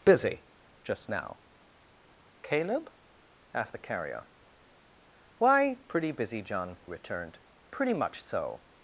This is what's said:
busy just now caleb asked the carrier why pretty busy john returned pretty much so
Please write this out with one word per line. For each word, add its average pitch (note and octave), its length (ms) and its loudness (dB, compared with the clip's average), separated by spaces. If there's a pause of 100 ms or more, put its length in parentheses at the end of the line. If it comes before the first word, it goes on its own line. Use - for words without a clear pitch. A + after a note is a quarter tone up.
busy A2+ 380 6 (420)
just - 260 -6
now - 280 -4 (1040)
caleb F#3+ 500 -2 (600)
asked A2+ 220 -4
the - 120 -14
carrier D#2 440 -8 (1080)
why C4+ 480 6
pretty D#3+ 240 0
busy A2+ 300 -4
john F2+ 440 -6
returned F2 540 -10 (300)
pretty B3+ 240 -2
much C3+ 300 -2
so C#2 380 -4 (220)